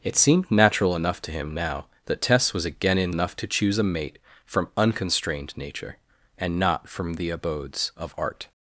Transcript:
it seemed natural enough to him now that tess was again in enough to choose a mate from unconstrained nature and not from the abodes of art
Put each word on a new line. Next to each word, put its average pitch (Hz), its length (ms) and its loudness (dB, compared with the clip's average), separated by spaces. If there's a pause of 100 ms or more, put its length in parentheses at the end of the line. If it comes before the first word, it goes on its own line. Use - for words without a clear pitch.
it - 140 -2
seemed 175 320 6
natural 104 460 4
enough 85 280 -2
to - 80 -10
him 78 220 -6
now 80 320 -4 (220)
that - 140 -2
tess - 320 2
was 85 120 -2
again 95 320 0
in 90 160 0
enough 87 260 -2
to - 100 -6
choose 101 300 0
a 110 60 2
mate 82 360 -2 (280)
from 90 300 -2
unconstrained 87 800 0
nature 69 420 -10 (400)
and 87 200 -2
not 90 300 0
from 85 260 -6
the 85 140 -4
abodes 76 680 -6
of 80 220 -10
art - 320 -6 (200)